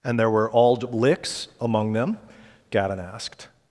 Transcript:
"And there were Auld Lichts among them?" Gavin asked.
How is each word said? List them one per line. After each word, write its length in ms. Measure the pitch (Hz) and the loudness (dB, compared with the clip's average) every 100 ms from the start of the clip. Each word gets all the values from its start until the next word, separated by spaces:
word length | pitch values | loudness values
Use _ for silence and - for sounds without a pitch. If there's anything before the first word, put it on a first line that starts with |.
"And 160 | 131 120 | -2 0
there 100 | 113 | 2
were 200 | 110 110 | 2 2
Auld 420 | 117 120 123 123 | 4 4 2 -2
Lichts 540 | 120 127 185 - - - _ | 0 2 2 -4 -12 -14 _
among 340 | 117 110 107 | -2 0 0
them?" 240 | 110 139 220 - - - _ _ | 0 -2 -4 -12 -20 -20 _ _
Gavin 300 | 107 98 95 | -2 -2 -6
asked. 480 | 90 104 - - - _ _ | -10 -12 -16 -16 -20 _ _